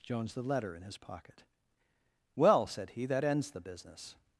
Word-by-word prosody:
Jones 115 -3 -6
the 130 - -7
letter 125 -8 -3
in 85 - -17
his 100 0 -13
pocket. - - -17 0.9
"Well," - - +7
said - - -10
he, 120 - -7
"that 130 0 -1
ends 145 -1 0
the 135 - -12
business. 90 -1 -15
120 Hz, 180 wpm, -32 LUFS, 95-135 Hz, 0.9 s, Well